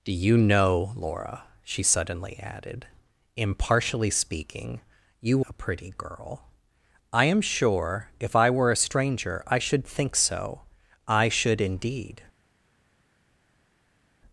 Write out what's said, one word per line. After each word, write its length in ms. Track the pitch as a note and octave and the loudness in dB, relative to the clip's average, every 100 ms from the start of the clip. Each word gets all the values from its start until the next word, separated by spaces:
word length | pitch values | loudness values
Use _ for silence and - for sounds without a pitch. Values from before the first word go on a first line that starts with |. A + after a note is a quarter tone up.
"Do 80 | - | -2
you 240 | F2 F#2+ | 0 4
know, 580 | A#2 G#2+ G2+ F#2+ F2+ F#2+ | 6 6 6 6 2 -2
Laura," 480 | A#2 D#2+ D#2+ - - - - | -6 -8 -8 -10 -12 -16 -20
she 200 | - - | -10 -2
suddenly 560 | F#2+ - - F2 F2+ - | 2 2 0 -8 -10 -12
added, 480 | - - - - - - _ _ _ | -14 -12 -12 -14 -16 -20 _ _ _
"impartially 720 | - G#2 G2 - A#2 - A#2+ A2 | -4 -2 -2 2 2 2 -2 0
speaking, 720 | - - D#2+ D2+ - A2+ A#2+ _ _ _ _ | 0 -2 -6 -8 -12 -12 -12 _ _ _ _
you 260 | A2+ C3+ | 0 2
a 120 | C3 | 0
pretty 400 | - - F2 F#2 - | -6 -6 -6 -8 -12
girl! 520 | - - - - - _ _ _ _ _ _ | -12 -12 -14 -14 -16 _ _ _ _ _ _
I 120 | A#2 | 2
am 160 | C#3 G3+ | 4 4
sure 720 | - - A#2+ F#2+ E2 G2 - - | 0 0 2 2 -2 -6 -8 -10
if 160 | G#2+ A2+ | 0 4
I 140 | A#2 | 4
were 200 | B2+ B2 | 4 2
a 60 | A2 | 2
stranger 680 | - C3+ C3+ B2 - F2+ - | 0 0 0 -2 -4 -6 0
I 100 | B2+ | 0
should 260 | - C#3+ | 2 -2
think 300 | - - C#3 | -2 -4 -2
so; 460 | - - F2+ G2 - - _ _ _ - | 0 0 -2 -6 -10 -18 _ _ _ 0
I 200 | G#2+ A2+ | 2 4
should 320 | - A#2+ G#2+ | 2 0 2
indeed. 640 | G2 F#2 A#2 C3 G2+ - - _ _ _ _ _ _ _ _ _ _ _ _ _ _ _ _ _ _ _ - | 0 -2 -4 -6 -10 -16 -20 _ _ _ _ _ _ _ _ _ _ _ _ _ _ _ _ _ _ _ -20